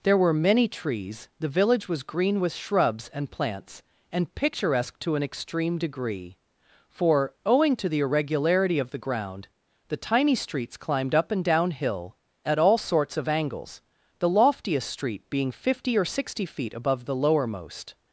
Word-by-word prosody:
There 200 0 +6
were 180 -3 +5
many 205 +10 +5
trees; 115 - -6
the 155 -1 -3
village 205 - +3
was 170 -6 -3
green 185 +9 0
with 175 -3 0
shrubs 120 - 0
and 145 -1 -6
plants, 95 -4 -6 0.3
and 175 -2 -2
picturesque 155 - -1
to 165 - -2
an 145 - 0
extreme 165 +4 -3
degree; 115 - -6 0.5
for, 150 -6 +2
owing 270 +6 +5
to 205 -5 -3
the 155 -4 -1
irregularity 150 +5 +2
of 130 -2 -2
the - - -7
ground, 100 -7 -6 0.4
the - - -5
tiny 265 +6 +3
streets 140 - -4
climbed 135 -3 -2
up 160 +1 +3
and 190 -5 -1
down 170 +1 +3
hill 100 - -5 0.3
at 150 0 +1
all 195 +8 +7
sorts 160 -9 0
of - - -3
angles, 155 -3 -3 0.4
the 175 - +3
loftiest 200 - +3
street 115 -8 -6
being 135 -2 -1
fifty 255 - -1
or 195 - +4
sixty 220 -1 -3
feet 135 -9 -7
above 125 +1 -2
the 135 0 -3
lowermost. 130 - -1
155 Hz, 165 wpm, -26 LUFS, 130-190 Hz, 0.5 s, all